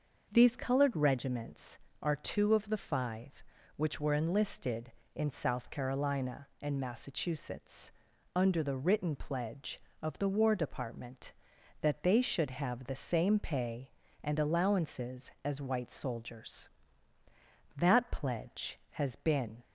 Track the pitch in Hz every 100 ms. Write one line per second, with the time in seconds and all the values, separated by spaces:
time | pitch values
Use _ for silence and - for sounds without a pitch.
0 | _ _ _ 220 240 - - 254 277 170
1 | 143 131 135 123 113 - - - - -
2 | 147 147 - - 208 214 202 208 - 139
3 | 123 110 120 - - - - - 151 -
4 | 147 147 160 196 214 - - 117 120 -
5 | _ - 147 - 135 123 - - 131 135
6 | 143 139 127 123 139 _ 147 139 127 120
7 | - - 180 160 - - - - - -
8 | _ _ _ 180 190 170 143 131 147 214
9 | 175 143 - 131 117 127 - - - -
10 | 156 - 196 196 220 208 160 - 120 127
11 | 123 127 - - _ _ - - 151 143
12 | 180 220 247 - 143 131 135 123 131 127
13 | - 165 180 214 - 143 120 117 131 _
14 | _ _ 151 147 151 170 190 202 160 -
15 | 123 127 - - 147 139 135 131 120 -
16 | 135 117 113 113 - - - _ _ _
17 | _ _ - - - _ - 139 175 233
18 | 247 - 135 113 120 - - - _ -
19 | 139 - 160 143 113 117 -